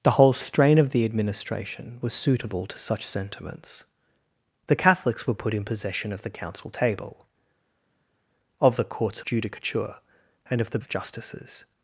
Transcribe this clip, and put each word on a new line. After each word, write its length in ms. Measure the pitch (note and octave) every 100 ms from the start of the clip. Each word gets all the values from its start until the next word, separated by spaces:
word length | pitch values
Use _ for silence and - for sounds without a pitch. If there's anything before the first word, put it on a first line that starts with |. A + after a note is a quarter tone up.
The 80 | C#3+
whole 220 | A#2 C3+
strain 460 | B2 - - C#3+ D#3
of 100 | C#3
the 160 | B2+
administration 920 | A2+ A2 G#2 G2+ - G#2 G2+ - - A#2+
was 140 | A#2+
suitable 520 | - - B2+ G#2 F#2 G2
to 120 | -
such 260 | - G#2+
sentiments. 800 | - G2+ G2+ - - - - - - _ _ _ _ _ _ _ -
The 80 |
Catholics 520 | C#3+ F#3 F3+ B2+ A2 -
were 60 |
put 200 | A2 A2+
in 120 | G#2+
possession 480 | G2 A2+ G2+ - G#2+
of 80 | G2
the 80 | -
council 420 | - E2+ - -
table, 560 | - B2 G2 - - _ _ _ _ _ _ _ _ _ _ _ _ _ _
of 160 | C3+ A#2+
the 80 |
courts 360 | G#2+ - G#2+ -
judicature, 720 | - A#2 G#2+ - - A#2 - - _ _ _ _ -
and 120 | B2
of 80 | A2+
the 80 | B2
of 80 | -
justices. 800 | - - - - - - - - _